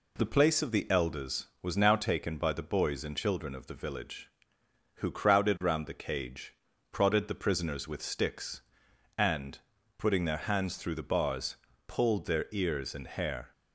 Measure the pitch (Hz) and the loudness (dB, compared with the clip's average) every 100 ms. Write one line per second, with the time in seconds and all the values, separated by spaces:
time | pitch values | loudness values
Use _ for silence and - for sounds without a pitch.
0 | _ - 110 139 156 156 135 110 - 95 | _ -4 0 4 4 4 0 0 4 4
1 | 85 78 67 - - _ 90 85 104 107 | 4 -2 -6 -8 -10 _ -4 4 4 4
2 | 113 82 85 78 82 76 76 98 82 71 | 2 -2 -2 -2 0 -2 0 2 2 0
3 | 76 73 104 90 78 67 64 69 78 67 | -6 -2 0 -2 -4 -10 -12 -8 -6 -6
4 | 58 - - _ _ _ _ _ _ - | -10 -14 -16 _ _ _ _ _ _ -6
5 | 95 - 104 101 104 95 90 80 76 78 | -6 0 4 6 4 2 0 0 -4 -10
6 | - 73 64 65 - _ _ _ _ - | -4 -4 -4 -10 -16 _ _ _ _ 2
7 | 98 104 98 - 104 87 82 71 76 76 | 4 4 0 -2 0 0 0 -4 -6 -8
8 | - - 90 - - - _ _ _ _ | -8 0 -2 -2 -12 -12 _ _ _ _
9 | _ - 104 76 69 - _ _ _ - | _ 0 0 0 -6 -12 _ _ _ -2
10 | 110 98 85 78 - 101 95 - 87 76 | 0 2 2 0 0 0 0 -4 -6 -6
11 | 73 90 73 65 - - _ _ - - | 0 0 2 -2 -6 -10 _ _ -8 0
12 | 120 104 87 80 76 104 90 73 67 71 | 2 2 0 0 0 0 0 0 -4 -10
13 | 69 - 82 65 60 _ _ | -10 -4 -4 -4 -10 _ _